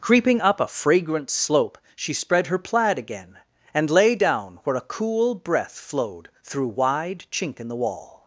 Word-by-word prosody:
Creeping 240 0 +5
up 200 +1 +3
a - - +2
fragrant 155 -2 +1
slope - - +2 0.2
she - - -4
spread 175 0 +2
her 185 +2 -1
plaid 220 +1 +1
again 95 -4 -11 0.4
and 150 0 +1
lay 200 +8 +7
down 95 - 0
where 140 -2 0
a - - -2
cool 225 - -1
breath 170 -5 -2
flowed 85 - -6
through 135 -3 -4
wide 150 - -1
chink 155 -11 -4
in 115 - -10
the 120 - -7
wall. 120 - -5
165 Hz, 175 wpm, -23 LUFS, 130-205 Hz, 0.4 s, lay